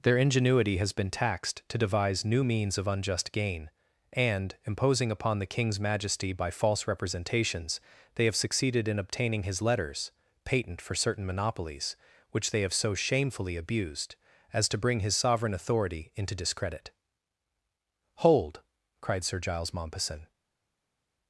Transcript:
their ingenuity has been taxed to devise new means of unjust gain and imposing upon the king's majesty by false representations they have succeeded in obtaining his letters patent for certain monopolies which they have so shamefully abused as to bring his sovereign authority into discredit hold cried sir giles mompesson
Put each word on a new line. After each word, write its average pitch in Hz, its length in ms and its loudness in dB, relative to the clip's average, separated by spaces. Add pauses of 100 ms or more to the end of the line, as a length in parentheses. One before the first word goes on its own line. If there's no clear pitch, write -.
their 120 140 6
ingenuity 127 600 4
has 98 160 0
been 98 180 0
taxed - 580 -2
to - 80 -4
devise 101 480 2
new 117 180 2
means 110 360 0
of 98 100 -2
unjust 98 460 -2
gain 90 360 -2 (440)
and 101 500 0
imposing 120 480 0
upon 107 280 0
the 98 60 -2
king's 113 320 -2
majesty 101 540 -2
by 90 180 -2
false 107 380 0
representations 92 960 -2 (320)
they 117 100 2
have 110 120 2
succeeded 120 520 0
in 107 100 0
obtaining 107 460 -2
his 92 160 -4
letters 104 520 -2 (340)
patent 110 340 0
for - 140 -6
certain 101 320 0
monopolies 92 720 -4 (340)
which - 180 0
they 107 120 2
have 92 100 0
so 107 220 0
shamefully 117 640 0
abused 82 580 -4 (380)
as 110 160 2
to - 80 0
bring 120 220 2
his 98 180 0
sovereign 117 360 2
authority 90 640 -2
into 101 180 -4
discredit 90 580 -6 (1200)
hold 120 460 6 (400)
cried 95 240 -2
sir 95 120 -4
giles 85 360 -4
mompesson 82 540 -8 (1040)